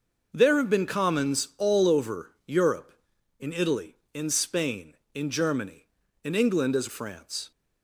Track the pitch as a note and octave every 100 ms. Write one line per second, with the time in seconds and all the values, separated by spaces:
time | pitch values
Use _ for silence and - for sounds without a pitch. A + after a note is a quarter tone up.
0 | _ _ _ D3+ C4 D4 A#3 G3 F3+ G3+
1 | F#3 D#3 C#3 C3+ - _ G#3 G3+ F#3 D3+
2 | A2+ F#2+ D#2 _ - D#3 E3+ F#2+ - _
3 | _ _ _ _ C#3 E3 E3+ B2 E2 _
4 | _ - D#3 - - F3 D3+ G#2+ G#2+ _
5 | _ C#3+ D3 C3 D#3+ C#3 G2 E2 _ _
6 | _ _ D3 F#3 A#3+ F#3 C3 C3+ A2 -
7 | A2+ E2+ - - - _ _ _